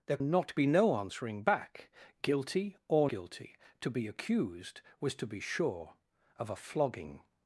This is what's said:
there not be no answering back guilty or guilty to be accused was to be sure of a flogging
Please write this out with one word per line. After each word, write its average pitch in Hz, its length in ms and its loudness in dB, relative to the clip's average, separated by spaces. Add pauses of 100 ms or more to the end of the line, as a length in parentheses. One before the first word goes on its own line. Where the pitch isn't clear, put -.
there 143 120 0
not 156 360 2
be 143 120 4
no 170 300 6
answering 104 460 -6
back - 480 0 (320)
guilty 165 520 0 (120)
or 151 220 6
guilty 101 480 -6 (240)
to - 100 -4
be 117 180 -2
accused 104 720 -2 (180)
was 143 160 -2
to 127 120 -6
be 107 120 -8
sure 92 540 -4 (440)
of 107 140 -6
a 98 40 -4
flogging 92 680 -4 (220)